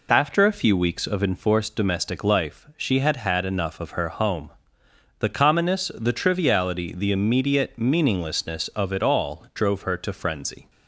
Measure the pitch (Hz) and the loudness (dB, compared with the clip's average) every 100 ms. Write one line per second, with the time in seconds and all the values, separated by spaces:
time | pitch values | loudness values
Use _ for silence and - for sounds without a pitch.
0 | - 120 143 - 208 208 110 95 87 - | 4 2 2 4 2 4 2 4 2 0
1 | - 98 98 92 107 110 104 - 101 87 | -4 0 0 0 2 2 0 -2 0 0
2 | - 87 101 101 78 - - - - 131 | -4 -2 2 2 0 -8 -20 -12 -2 0
3 | 143 135 101 90 92 95 82 - 85 - | 0 0 -2 0 0 -2 -2 -4 -8 -4
4 | 85 - 110 85 76 - _ _ _ _ | -4 -2 -2 -2 -8 -18 _ _ _ _
5 | _ _ 107 - 143 165 170 185 - - | _ _ -4 2 2 4 0 -2 -4 -2
6 | 113 120 185 180 156 101 92 87 85 85 | -2 0 0 2 2 2 2 -2 -6 -2
7 | 101 98 104 123 135 139 131 - 117 165 | 0 2 2 2 2 0 -2 -2 0 2
8 | 147 92 80 - - 82 - - 95 95 | 2 0 -2 -6 -6 -8 -6 -4 -2 0
9 | 117 139 73 76 - - 101 98 - 90 | 0 0 -2 -8 -14 -2 0 0 -4 -4
10 | - - 85 76 69 - - _ | -6 -6 -6 -6 -10 -12 -20 _